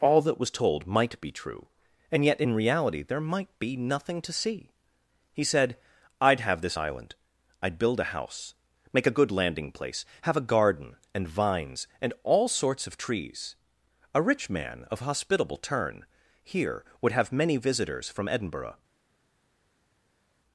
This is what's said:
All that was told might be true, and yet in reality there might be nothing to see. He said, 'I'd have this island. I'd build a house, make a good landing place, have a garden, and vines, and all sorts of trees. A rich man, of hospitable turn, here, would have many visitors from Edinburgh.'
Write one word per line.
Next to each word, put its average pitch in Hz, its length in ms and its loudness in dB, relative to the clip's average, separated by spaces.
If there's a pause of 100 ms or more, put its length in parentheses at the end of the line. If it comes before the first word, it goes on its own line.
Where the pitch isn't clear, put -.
All 151 220 6
that 156 160 0
was 123 120 -2
told 87 360 0
might 110 340 0
be 73 100 -8
true, - 360 -12 (440)
and 147 140 2
yet 147 160 2
in 127 120 2
reality 110 500 0
there 135 180 -6
might 180 380 -6
be 127 180 -4
nothing 143 460 -4
to 170 100 -10
see. - 380 -6 (600)
He 151 120 -4
said, 135 340 2 (420)
'I'd 139 220 6
have 92 200 0
this 87 160 -4
island. 71 400 -6 (460)
I'd 90 160 -2
build 117 220 2
a 85 60 0 (100)
house, - 400 -10 (380)
make 127 140 4
a 131 40 6
good 123 200 4
landing 82 400 0
place, - 340 -8 (160)
have 160 160 0
a 147 40 0
garden, 104 540 4 (180)
and 98 140 -2
vines, 82 600 0 (120)
and 120 140 -2 (100)
all 202 240 4
sorts - 400 -2
of 95 100 -14
trees. - 580 -6 (600)
A 143 60 4
rich 269 280 0
man, 62 400 -6
of - 120 -4
hospitable 143 560 -2
turn, 98 480 -4 (380)
here, 90 420 -4 (160)
would 120 100 4
have 120 220 2
many 151 240 2
visitors 113 520 -2
from 101 200 -4
Edinburgh.' 73 480 -4 (1800)